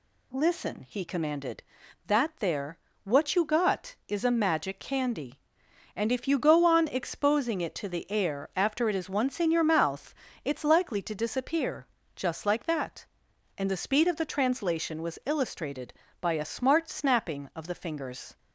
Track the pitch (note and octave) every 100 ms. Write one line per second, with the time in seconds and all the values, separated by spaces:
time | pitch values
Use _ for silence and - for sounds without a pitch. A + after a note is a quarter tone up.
0 | _ _ _ C4 D#4+ E4 E3 - C3 G#3
1 | F3 F3 D3+ D3 C3+ G#2 _ _ - -
2 | - G#3 D#4 _ G3+ D3 C#3+ E3+ _ _
3 | G3 B3 D#4 F4 D4+ D#4 F4+ D3 - -
4 | - G#3 B3 A#3+ G3+ D#3+ F#3+ - - C4+
5 | B3+ F#3 B2+ - _ _ _ _ _ -
6 | G#3+ B3 - C#4 D4 E4 E4+ E4 E4 B3+
7 | - - C#4+ D4 A#3+ G3 E3+ - G3 E3+
8 | - G#3+ F3+ C#3+ C#3+ - G#3 - A3+ G3
9 | F3+ F#3+ C4 - E4 E4 D#4 D#4+ D#3 C#3+
10 | - - - - B3+ D4+ D4 D#4+ F4+ G#3
11 | - G3+ A3+ C4+ C4 E4 A3+ B2+ - _
12 | _ - F#3 D#3+ G#3 A3+ - E4 G#3+ -
13 | - _ _ _ _ - G3 F#3 - C#4
14 | E4 E4 D#4 - B3+ B3+ G3 E3 - D#3+
15 | E3 - - D4+ C4 - D3 C3 B2 _
16 | _ _ F3 D#3+ D3+ - B3+ D#4 D#4+ -
17 | C#4 A#3+ - C#3+ C#3 - D#3+ F3 E3+ D3+
18 | C3 B2+ - - _